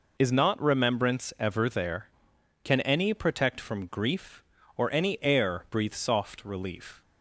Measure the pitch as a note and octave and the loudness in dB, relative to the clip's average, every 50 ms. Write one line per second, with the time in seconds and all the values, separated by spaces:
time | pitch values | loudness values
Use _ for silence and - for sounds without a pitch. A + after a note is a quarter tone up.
0 | _ _ _ _ C3+ B2 B2+ C3 D3 F#3 G#3 - - D3 C#3 C3 B2+ A#2+ B2 A#2 | _ _ _ _ 2 4 4 4 4 4 2 2 2 2 4 4 4 2 2 2
1 | B2 B2 B2+ B2+ - - - - A2+ G#2+ G2 A2 A2+ B2 - G#2+ F2+ F2 E2+ F#2 | 2 0 0 -2 -6 -12 -6 -2 -2 0 2 2 0 0 0 -2 -2 -2 -4 -6
2 | - _ _ _ _ _ _ _ _ _ _ _ _ - C#3 C3 - C3+ C#3 D#3+ | -10 _ _ _ _ _ _ _ _ _ _ _ _ 0 0 2 2 0 0 2
3 | F#3 G#3 A3 - - E3+ - - C#3 B2+ - - - - A2+ G2+ F#2+ F2 - G2+ | 2 0 -2 0 -2 -2 0 2 -2 -2 -2 -4 -10 -8 -6 -6 -6 -8 -4 -2
4 | G#2 B2 E3+ F#3+ - - - - _ _ _ _ _ - _ - A#2+ - - D#3 | -2 0 -2 -2 -8 -14 -20 -20 _ _ _ _ _ -14 _ -4 -2 0 0 0
5 | F3+ G3+ F#3+ - - C#3+ C#3+ C3+ G#2+ F#2 F2 F2 - - - A2 G#2+ G#2 - - | 0 -2 -4 -2 0 2 4 4 2 2 -2 -4 -8 -4 -2 0 0 0 -4 -6
6 | - - A#2 G#2 G2+ - - - - G2+ G2+ F#2 F#2 F#2+ E2+ - - - - - | -2 0 0 0 0 -4 -14 -16 -10 -8 -8 -6 -6 -6 -8 -10 -16 -20 -20 -20
7 | _ _ _ _ | _ _ _ _